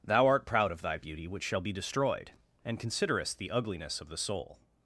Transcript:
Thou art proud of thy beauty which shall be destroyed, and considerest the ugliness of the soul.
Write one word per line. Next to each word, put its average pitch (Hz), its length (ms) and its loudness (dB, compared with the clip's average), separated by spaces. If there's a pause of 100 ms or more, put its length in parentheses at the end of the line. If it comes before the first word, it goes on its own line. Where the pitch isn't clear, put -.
Thou 117 220 6
art 135 220 4
proud 107 240 4
of 82 100 -8
thy 82 160 -2
beauty 80 300 -8
which 92 160 -8
shall 98 180 -2
be 98 100 -4
destroyed, 107 600 -2 (340)
and 117 140 -4
considerest 113 580 0
the 92 140 -6
ugliness 98 500 -2
of 78 80 -14
the 80 80 -8
soul. - 400 -6 (280)